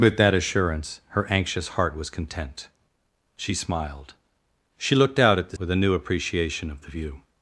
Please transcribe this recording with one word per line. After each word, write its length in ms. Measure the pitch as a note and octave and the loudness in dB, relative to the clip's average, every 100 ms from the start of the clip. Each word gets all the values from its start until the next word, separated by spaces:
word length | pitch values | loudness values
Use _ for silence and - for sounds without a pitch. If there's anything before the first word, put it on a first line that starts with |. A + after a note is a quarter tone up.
With 160 | A2+ G#2 | 4 6
that 160 | G#2 | 4
assurance 640 | F#2+ - G2+ F2+ D#2 D#2 - _ | 4 0 0 0 -2 -8 -16 _
her 180 | G#2 G2+ | -4 0
anxious 380 | G2 F2+ F#2 E2+ - | -2 -2 -6 -6 -2
heart 180 | F2 | -2
was 140 | D#2 D#2 | -2 -10
content. 600 | - D#2 - D2 - - _ _ _ _ _ _ | -8 -8 -8 -10 -14 -20 _ _ _ _ _ _
She 180 | - - | -12 -6
smiled; 640 | F#2 - E2+ D2+ C#2+ C#2 _ _ _ _ _ _ | -6 -4 -4 -6 -10 -20 _ _ _ _ _ _
she 200 | _ - | _ 0
looked 240 | C3+ C3+ C3+ | 4 4 6
out 180 | A#2+ F#2+ | 6 6
at 140 | F2 | 0
the 60 | - | -8
with 120 | F2 | -2
a 60 | F#2 | 2
new 180 | G2 | 2
appreciation 760 | F2+ - F2+ - F2 E2 - D#2+ | 0 0 -4 -2 -2 -2 -4 -8
of 120 | C#2+ | -10
the 80 | - | -12
view. 320 | E2 D#2 C#2 _ _ | -10 -10 -12 _ _